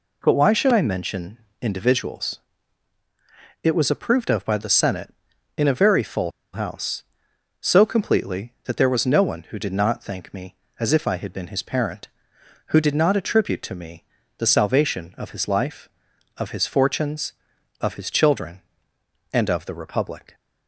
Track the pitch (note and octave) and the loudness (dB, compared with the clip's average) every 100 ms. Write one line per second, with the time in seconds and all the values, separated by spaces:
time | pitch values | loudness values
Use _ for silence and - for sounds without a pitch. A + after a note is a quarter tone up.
0 | _ _ - D3 D#3+ A3 C4+ A#3 C3 F#2 | _ _ 2 4 4 4 2 2 2 -2
1 | F#2 F#2 F2 A2 _ _ A#2+ F#2 A2+ B2+ | -4 -6 -8 -12 _ _ -4 0 2 2
2 | D#2 A#1 - - _ _ _ _ _ _ | -2 -8 -10 -10 _ _ _ _ _ _
3 | _ _ _ - - _ D#3+ D#3+ C#3+ C#3+ | _ _ _ -20 -20 _ 0 2 0 -2
4 | - B3+ - A#2 - G#2+ G2+ - D3 F2+ | 2 2 2 0 0 -2 0 2 2 0
5 | F#2 _ _ _ _ - D3 B2+ G#3 F3+ | -8 _ _ _ _ 0 0 4 4 4
6 | - - F2 - _ G#2 G2 - - - | 0 -4 -4 -6 _ -6 -6 -6 -10 -10
7 | _ _ _ _ _ _ - F3+ G#3+ A3+ | _ _ _ _ _ _ 2 4 4 2
8 | - G#2 - F#2+ A#2 _ - - C3 B2+ | 2 0 0 -6 -6 _ -8 0 2 2
9 | B2+ D3 F3 E2+ - G#2 G2+ G2 G#2+ A#2 | 2 2 2 -4 -8 -6 -4 0 0 0
10 | - F#2 - G2 F#2 _ _ - A#2 D#3 | -6 -10 -8 -12 -12 _ _ -6 0 0
11 | - F2+ G2+ F#2 F2+ G2 - C3 G#2 F#2+ | 0 -4 -6 -8 -8 -10 -4 -2 -2 -6
12 | - _ _ _ - _ _ D#3 D3+ D3 | -18 _ _ _ -20 _ _ 2 2 2
13 | E3 G3+ - A3+ G#3 - - F#2 E2 E2+ | 0 0 0 0 0 -4 -6 -10 -10 -14
14 | _ _ _ _ A2+ - G#2 C3 D3+ F#2 | _ _ _ _ 0 2 4 2 2 -4
15 | E2 - G#2+ G#2 - G2 C3+ - - _ | -10 -10 -10 -8 0 0 0 -6 -20 _
16 | _ _ _ - G#2 G2 - C#3 C3+ - | _ _ _ -8 -6 -4 -2 2 2 0
17 | D3 D3+ - _ _ _ _ _ G#2+ - | -4 -4 -10 _ _ _ _ _ -6 -4
18 | - - D3+ C3 E2 F#2 _ _ _ _ | -6 2 2 2 -4 -12 _ _ _ _
19 | _ _ _ B2+ G2+ F2 - E2 E2 A#2 | _ _ _ -2 0 -2 -4 -10 -6 -4
20 | G2+ E2 - _ _ _ | -4 -8 -16 _ _ _